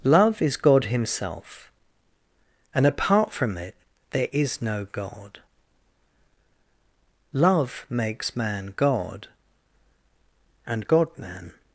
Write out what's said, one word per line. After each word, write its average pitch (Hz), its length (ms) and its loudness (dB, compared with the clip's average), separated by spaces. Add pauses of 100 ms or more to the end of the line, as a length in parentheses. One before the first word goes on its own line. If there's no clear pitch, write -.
Love 196 380 4
is 143 160 0
God 135 280 6
himself, 104 840 -6 (1040)
and 135 120 2
apart 202 460 2
from 104 260 -4
it 87 180 -12 (360)
there 131 200 -2
is 143 300 -2
no 107 300 -4
God. 101 480 -12 (1900)
Love 151 560 2
makes 113 460 -4
man 101 400 -4
God, 104 520 -2 (1400)
and 113 220 -6
God 160 220 4 (100)
man. 90 360 -14 (200)